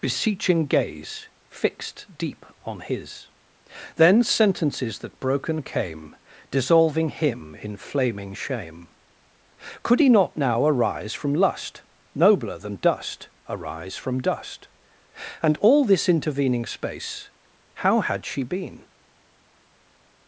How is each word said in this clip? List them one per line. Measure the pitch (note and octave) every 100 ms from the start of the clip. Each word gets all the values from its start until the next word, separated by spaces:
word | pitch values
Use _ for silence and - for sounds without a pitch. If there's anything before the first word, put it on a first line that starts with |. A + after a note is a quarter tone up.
Beseeching | C#3+ - A3 G3+ - E3+
gaze | D3+ D3 G2 D#2 D#2 - - _ _
fixed | - G3+ - - - - D#3+
deep | D#3+ - - _
on | - G#2
his; | - A#2 D2+ - - _ _ _ _ - - -
Then | E3 G#3+
sentences | A#3+ - G#3 F3+ D3+ - A#2 -
that | G#2+ _
broken | C3 C3+ - D#3
came | - C3 F#2+ D#2 D#2 - _ - _
Dissolving | C#3 - E3 D#3+ D3 D#3+
him | - D3+ A2 D#2 D#2
in | G#2+ G2+
flaming | - C#3+ B2+ G2+ G2+
shame... | F#2+ - B2 E2 E2 E2+ _ _ _ _ _ _ _ - -
Could | - A#3+
he | C#4
not | A3+ D#3+
now | - C3+ A#2
arise | D3 C3+ A2 D#2 G#2
from | - C#3+
lust, | D3 F3+ - - - _ _ _
Nobler | C#3 F3+ F3+ A2+ E2+
than | G2+ -
dust, | E3+ D3 - - - _ -
arise | G#2 D#2+ D#2+ F2 -
from | - B2+
dust?... | D3+ D#3+ - - - _ _ _ _ - - -
And | -
all | - G#3 D4
this | A#3+ F#3 -
intervening | E3 D#3 C#3 C3+ A#2+ A2+
space, | - A2 D2+ - - - _ _ _ _ -
How | F#3+ A3+
had | - G2+
she | - -
been? | C3 F#3+ C#3+ D#2+ - _ _ _ _ _ _ _ _ _ _ _ _ _